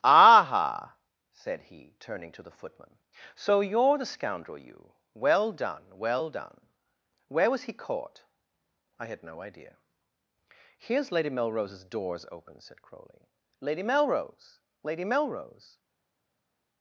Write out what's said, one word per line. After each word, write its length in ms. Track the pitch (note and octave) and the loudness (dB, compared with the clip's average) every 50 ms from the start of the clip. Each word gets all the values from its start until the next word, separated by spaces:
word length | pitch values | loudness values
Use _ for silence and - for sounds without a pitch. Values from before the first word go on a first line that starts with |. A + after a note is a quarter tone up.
| - | 6
"Aha!" 920 | B2+ C#3+ D#3+ F#3+ A3 A#3 G#3+ F3 C3+ B2 F#2+ E2 C2 G#1+ G1+ - - - _ _ _ _ _ _ _ | 8 10 10 12 12 10 10 8 4 0 0 0 -2 -4 -6 -10 -14 -20 _ _ _ _ _ _ _
said 320 | _ - - G#2+ F2+ D2+ - | _ -12 -8 -8 -8 -8 -10
he, 300 | - F#2 D2+ B1+ D2+ _ _ | -20 -20 -20 -20 -20 _ _
turning 320 | - - A2 F#2 F2 E2 | -14 -12 -12 -12 -12 -16
to 100 | D#2 - | -16 -18
the 80 | F2 E2+ | -20 -20
footman. 480 | - _ - D#2+ _ - - _ _ _ _ _ _ - - - - | -18 _ -16 -16 _ -18 -20 _ _ _ _ _ _ -20 -20 -20 -20
"So 260 | - - - G3+ G3+ | -6 0 2 2 2
you're 360 | G3+ F#3+ G3+ A3+ B3+ C4+ D4 | 2 0 0 2 4 4 2
the 80 | C#4 B3+ | 2 -2
scoundrel, 520 | - - - - A2 G2 F2 D#2+ F2 D#2 | -10 -8 -6 -6 -6 -6 -6 -8 -12 -14
you? 360 | C#2+ C2+ A#1+ G#1 G1+ G1+ - _ _ _ _ _ | -14 -16 -20 -20 -20 -20 -20 _ _ _ _ _
Well 380 | A2 A#2 C#3+ D#3+ G3 G#3+ A3+ | -2 2 2 2 2 2 -2
done! 320 | F#3 D3 C3 G2 D#2 D2+ F2 F#2 | -4 -6 -6 -6 -6 -10 -14 -20
Well 380 | F#2 F#2+ G#2+ A2+ B2 C3 D#3+ D#3+ | -14 -6 -4 -2 -2 -2 -4 -6
done! 320 | C3 G2 B1 - - - _ _ _ _ _ _ _ _ _ _ _ _ _ | -8 -12 -12 -12 -18 -20 _ _ _ _ _ _ _ _ _ _ _ _ _
Where 240 | _ C3+ D#3 F#3 A3+ | _ 0 0 2 2
was 120 | C4+ B3+ - | 0 -2 -6
he 100 | - - | -10 -14
caught?" 520 | - - - B2 E2 - - _ - _ _ _ _ _ _ _ _ _ _ _ _ _ _ _ _ | -12 -8 -6 -6 -6 -6 -10 _ -20 _ _ _ _ _ _ _ _ _ _ _ _ _ _ _ _
I 60 | A#2 | -12
had 160 | A#2 G#2+ - - | -12 -12 -14 -14
no 180 | E2+ D#2+ E2 | -16 -16 -14
idea. 360 | F#2+ G#2 - E2 C#2+ - - _ _ _ _ _ _ _ _ _ _ _ _ _ _ _ - _ - _ _ | -16 -16 -16 -18 -20 -20 -20 _ _ _ _ _ _ _ _ _ _ _ _ _ _ _ -20 _ -20 _ _
"Here's 340 | _ - - A#3 C#4+ C#4+ - | _ -6 -2 -2 -2 -2 0
Lady 180 | - E3 D#3 D3+ | -2 -2 0 0
Melrose's 540 | C3 B2+ A#2 A2+ A2 A2+ G#2 F#2+ G2 F#2 F#2+ | -2 -2 -2 0 0 -2 -2 -4 -6 -16 -16
doors 420 | - - A2 G2 F#2 F2 E2+ - - | -8 -6 -4 -4 -4 -6 -6 -8 -14
open," 300 | F2 E2+ _ - D2+ - | -16 -16 _ -20 -20 -20
said 200 | - - - - | -20 -20 -20 -20
Crowley. 460 | _ - - - - - - _ _ _ _ _ _ _ _ _ | _ -20 -20 -20 -20 -20 -20 _ _ _ _ _ _ _ _ _
"Lady 240 | C3 C#3+ D#3 E3 G3 | -6 -6 -6 -4 -4
Melrose! 760 | A3 C4 D4 D4 C4 F3 A2 D2+ - - _ - - - _ _ _ _ _ - | 0 0 2 2 2 0 -2 -2 -6 -14 _ -20 -20 -20 _ _ _ _ _ -8
Lady 220 | D#3 D#3+ D#3+ F3+ | -8 -6 -6 -4
Melrose!" 720 | G3+ A#3+ C#4+ D4+ C4 D3 F#2+ C#2 A#1 - A2 - - - _ _ _ _ _ _ _ _ _ _ _ _ _ _ _ _ _ _ _ _ _ | -2 0 -2 -2 -2 -6 -10 -12 -14 -18 -20 -20 -20 -20 _ _ _ _ _ _ _ _ _ _ _ _ _ _ _ _ _ _ _ _ _